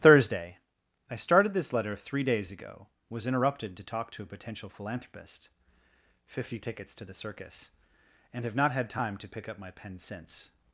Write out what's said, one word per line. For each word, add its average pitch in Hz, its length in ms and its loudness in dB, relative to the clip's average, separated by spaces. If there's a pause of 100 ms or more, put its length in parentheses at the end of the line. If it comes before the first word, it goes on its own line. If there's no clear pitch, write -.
Thursday. 110 560 8 (540)
I 127 40 -8
started 196 380 4
this 180 200 -2
letter 104 220 0
three 139 280 -4
days 107 280 0
ago, - 360 -16 (200)
was 113 200 -8
interrupted 127 500 -2
to 101 60 -16
talk 113 280 -6
to - 120 -12
a 92 100 -14
potential 107 340 -12
philanthropist 101 840 -12 (760)
(fifty - 320 -8
tickets 104 380 -8
to 107 100 -12
the 98 80 -14
circus), - 580 -12 (640)
and 120 140 -6
have 110 100 -4
not 143 160 4
had 123 160 -2
time 107 300 -4
to 104 100 -14
pick 104 180 -12
up 101 120 -10
my 95 140 -14
pen 95 260 -12
since. - 540 -12 (220)